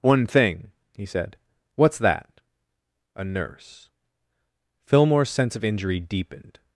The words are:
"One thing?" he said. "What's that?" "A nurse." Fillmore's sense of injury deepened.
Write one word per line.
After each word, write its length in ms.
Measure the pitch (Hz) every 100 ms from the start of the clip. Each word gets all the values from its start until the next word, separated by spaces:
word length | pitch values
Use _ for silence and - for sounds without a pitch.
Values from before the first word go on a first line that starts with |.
"One 240 | 127 135
thing?" 460 | 117 143 110 85 92 _ _
he 100 | -
said. 320 | 101 90 90 - _ _ _
"What's 220 | - 151 -
that?" 420 | 110 78 - _ _ _ _ _ _ _ _
"A 80 | -
nurse." 680 | 95 95 78 - - - _ _ _ _ _ _ _ _ _ _
Fillmore's 440 | _ 143 151 147 139
sense 260 | - 123
of 80 | 113
injury 360 | 110 104 95 90
deepened. 600 | 85 95 85 69 - _ _